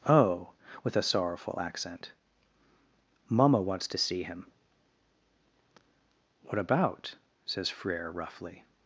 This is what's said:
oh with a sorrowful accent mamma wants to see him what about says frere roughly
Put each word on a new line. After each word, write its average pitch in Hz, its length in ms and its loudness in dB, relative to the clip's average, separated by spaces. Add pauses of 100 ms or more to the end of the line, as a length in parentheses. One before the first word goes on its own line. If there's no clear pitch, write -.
oh 101 460 4 (300)
with 120 120 -2
a 101 80 2
sorrowful 87 560 -2
accent 85 540 -8 (1160)
mamma 123 320 6
wants 95 260 -4
to - 100 -6
see 92 260 -4
him 90 280 -12 (1900)
what - 160 -4
about 127 560 0 (300)
says 92 240 -6
frere 85 420 -4
roughly 85 560 -10 (180)